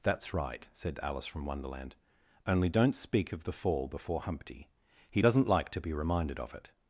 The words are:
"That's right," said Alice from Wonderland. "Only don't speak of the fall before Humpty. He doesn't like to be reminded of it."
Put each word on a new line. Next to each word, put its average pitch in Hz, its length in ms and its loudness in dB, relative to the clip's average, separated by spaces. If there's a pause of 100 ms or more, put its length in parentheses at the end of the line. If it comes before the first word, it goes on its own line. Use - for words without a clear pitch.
"That's - 300 0
right," 69 400 -4
said 78 300 -6
Alice 71 240 -4
from 73 180 -8
Wonderland. 67 500 -8 (520)
"Only 90 220 4
don't 113 280 4
speak - 380 0
of 80 120 -10
the 87 80 -4
fall 69 360 -2
before 73 340 -6
Humpty. - 480 -8 (400)
He 101 120 4
doesn't 120 280 6
like 90 220 4
to - 100 -4
be 80 140 -4
reminded 76 460 0
of 60 140 -8
it." - 180 -16 (180)